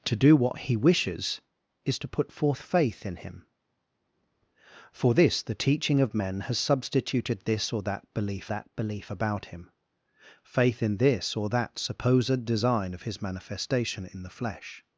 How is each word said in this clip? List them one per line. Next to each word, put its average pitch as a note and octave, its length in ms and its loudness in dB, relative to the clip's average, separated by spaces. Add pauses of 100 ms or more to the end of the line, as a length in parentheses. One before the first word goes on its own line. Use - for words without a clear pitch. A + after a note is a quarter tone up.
To - 100 0
do C3+ 200 8
what B2 240 0
he - 160 0
wishes A2 640 0 (440)
is C3+ 140 -2
to - 100 -8
put - 240 -2
forth C#3+ 300 0
faith D3+ 440 0
in F2+ 100 -6
him. F2+ 300 -14 (1500)
For A#2+ 220 2
this D3 280 4
the A2+ 120 -6
teaching C#3+ 460 2
of A#2+ 160 2
men G2 260 -2
has A#2+ 160 -4
substituted B2+ 840 -2
this A2 300 -2
or G#2+ 120 -2
that G2+ 280 -6
belief G2+ 380 -4
that - 260 -8
belief G#2+ 360 -6
about G#2 380 -2
him, F2 240 -16 (720)
faith B2 400 2
in G#2 140 2
this A#2+ 380 2
or G#2 140 -2
that A#2+ 300 -2
supposed B2+ 680 2
design A2 480 0
of F2+ 100 -12
his G#2+ 180 -6
manifestation G2+ 920 -4
in F#2 100 -12
the F#2 60 -12
flesh. - 540 -10 (160)